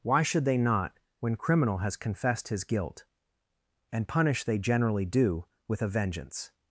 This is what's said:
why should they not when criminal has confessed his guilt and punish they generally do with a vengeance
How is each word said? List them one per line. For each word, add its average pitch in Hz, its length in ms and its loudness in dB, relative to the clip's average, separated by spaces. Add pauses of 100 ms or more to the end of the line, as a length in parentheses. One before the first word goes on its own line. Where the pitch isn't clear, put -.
why 139 200 4
should 151 220 0
they 131 120 4
not 117 400 2 (220)
when 117 160 -2
criminal 123 440 2
has 98 160 -2
confessed 123 520 -4
his 101 160 -4
guilt 98 420 -4 (840)
and 113 180 -4
punish 156 380 0
they 110 140 0
generally 110 460 0
do 92 420 0 (200)
with 110 140 -4
a 107 80 -2
vengeance 92 600 -6 (200)